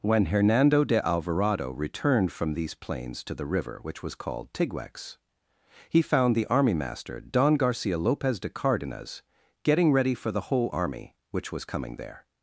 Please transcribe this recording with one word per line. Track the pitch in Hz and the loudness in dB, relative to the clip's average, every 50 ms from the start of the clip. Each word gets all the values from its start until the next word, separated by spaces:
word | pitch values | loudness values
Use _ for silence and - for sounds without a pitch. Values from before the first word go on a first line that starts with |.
When | - 104 110 110 98 | 2 2 2 2 2
Hernando | 78 98 104 101 104 110 123 139 147 147 147 143 | 2 4 4 4 4 6 6 6 6 4 4 2
de | 113 120 107 - | 2 2 2 2
Alvarado | 82 85 85 78 87 82 90 101 107 104 71 69 65 | 2 0 0 0 0 0 0 2 0 0 -2 -4 -6
returned | 65 67 76 73 - - - 143 135 113 95 85 | -4 -4 -4 -6 -6 -2 0 2 4 4 4 2
from | - - 85 78 76 | 0 -2 -2 -2 0
these | 78 82 80 - | -2 -4 -6 -8
plains | _ - - 80 64 62 62 62 - - | _ -8 -8 -6 -6 -6 -8 -10 -10 -8
to | - 76 | -10 -8
the | 65 73 | -6 -4
river | 71 87 92 67 64 53 52 | -2 -2 -2 -4 -4 -12 -10
which | 57 78 - - | -10 -10 -10 -8
was | - 80 - | -10 -10 -10
called | _ - - 62 58 60 - | _ -8 -8 -8 -8 -10 -12
Tiguex, | - - 175 131 85 69 55 - _ - - - - _ _ _ _ _ _ _ _ _ _ _ _ - - _ | -4 -4 -4 -4 -4 -8 -10 -10 _ -16 -16 -16 -18 _ _ _ _ _ _ _ _ _ _ _ _ -20 -12 _
he | - 165 | 2 2
found | 160 - - 135 127 123 113 | 4 4 2 4 4 4 4
the | 117 107 | 2 2
army | - 117 135 139 120 | 2 2 4 4 4
master | 90 78 69 62 57 - - - 62 58 | 2 2 -2 -4 -6 -10 -10 -10 -10 -10
Don | 57 - - 123 135 147 156 | -12 -2 0 2 4 4 4
Garcia | 135 135 123 117 - - 104 87 85 | 4 2 0 0 -2 -2 -2 0 0
Lopez | 82 107 143 - - 135 120 98 | 0 0 0 0 0 -2 -2 -2
de | - 87 | -6 -10
Cardenas | _ - - 135 123 95 85 69 58 52 55 - - - _ _ _ _ _ _ _ _ _ | _ -2 0 0 0 0 -2 -6 -8 -10 -12 -14 -16 -16 _ _ _ _ _ _ _ _ _
getting | 147 151 170 175 156 | 2 4 4 4 4
ready | 139 135 127 131 127 | 4 4 2 0 -2
for | - - 113 | -2 -4 -2
the | 92 98 | -2 -2
whole | - - 139 127 120 - | -2 0 0 0 0 0
army, | - 78 90 76 64 55 53 - _ _ _ _ | 0 -2 -2 -2 -4 -8 -12 -16 _ _ _ _
which | - 92 - - | -6 -6 -4 -4
was | 85 73 - | -8 -8 -8
coming | - - 78 65 58 57 | -6 -6 -6 -6 -6 -8
there. | - 55 52 50 - _ _ _ _ | -10 -10 -12 -12 -16 _ _ _ _